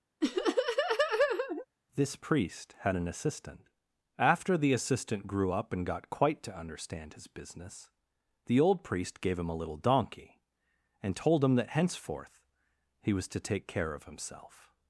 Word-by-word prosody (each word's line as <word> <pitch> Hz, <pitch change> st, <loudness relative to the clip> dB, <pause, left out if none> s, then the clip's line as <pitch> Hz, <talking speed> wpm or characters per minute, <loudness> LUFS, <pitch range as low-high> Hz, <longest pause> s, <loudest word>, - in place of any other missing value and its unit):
This 140 Hz, 0 st, +1 dB
priest -, -, -2 dB
had 95 Hz, -2 st, +1 dB
an 85 Hz, -1 st, -2 dB
assistant. -, -, -6 dB, 0.5 s
After 175 Hz, +3 st, +5 dB
the 145 Hz, -4 st, +4 dB
assistant 115 Hz, -4 st, 0 dB
grew 100 Hz, -1 st, 0 dB
up 95 Hz, -, -3 dB
and 90 Hz, -1 st, -2 dB
got 95 Hz, -, -6 dB
quite 145 Hz, +1 st, +2 dB
to 95 Hz, -, -9 dB
understand 80 Hz, -1 st, -10 dB
his -, -, -16 dB
business, -, -, -15 dB, 0.6 s
the 125 Hz, +4 st, +5 dB
old 185 Hz, +3 st, +5 dB
priest 90 Hz, -3 st, -4 dB
gave 90 Hz, -2 st, -1 dB
him 85 Hz, -, -4 dB
a 80 Hz, -, -4 dB
little 80 Hz, -2 st, -6 dB
donkey, 75 Hz, -, +1 dB, 0.6 s
and 95 Hz, -3 st, -3 dB
told 155 Hz, -1 st, +4 dB
him 130 Hz, -2 st, +6 dB
that 120 Hz, -4 st, +1 dB
henceforth 175 Hz, +4 st, -3 dB, 0.5 s
he 110 Hz, -, +1 dB
was 95 Hz, -2 st, -1 dB
to -, -, -6 dB
take -, -, -3 dB
care -, -, -3 dB
of -, -, -12 dB
himself. -, -, -12 dB
100 Hz, 150 wpm, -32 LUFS, 90-145 Hz, 0.6 s, him